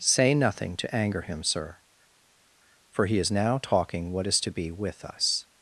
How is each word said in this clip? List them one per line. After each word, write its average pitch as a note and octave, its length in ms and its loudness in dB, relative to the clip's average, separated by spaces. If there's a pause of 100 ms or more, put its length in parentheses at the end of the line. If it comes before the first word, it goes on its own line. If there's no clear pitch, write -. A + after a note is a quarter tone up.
Say C3+ 300 4
nothing G2+ 440 2
to - 180 -4
anger G#2 260 2
him, D#2+ 220 -8
sir, D#2+ 340 -4 (1120)
for G#2 160 2
he G#2 140 2
is F2 100 0
now A2 300 0
talking F2 520 -2
what F#2 140 -2
is - 140 0
to - 100 -4
be E2+ 220 -6
with F#2+ 340 -8
us." - 400 -4 (160)